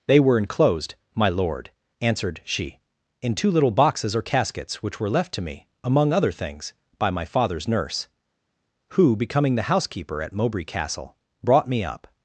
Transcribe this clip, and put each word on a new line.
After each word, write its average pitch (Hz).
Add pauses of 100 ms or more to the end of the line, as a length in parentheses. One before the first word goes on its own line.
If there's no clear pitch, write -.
'They 139
were 131
enclosed, 101 (180)
my 107
Lord,' 85 (320)
answered 107
she - (420)
'in 120
two 208
little 151
boxes 113
or 113
caskets -
which 107
were 104
left 160
to -
me 76 (160)
among 143
other 156
things 76 (260)
by 107
my 87
father's 90
nurse; 107 (840)
who 151
becoming 127
the 107
housekeeper 80
at 80
Mowbray 104
Castle, 76 (280)
brought 127
me 117
up. - (180)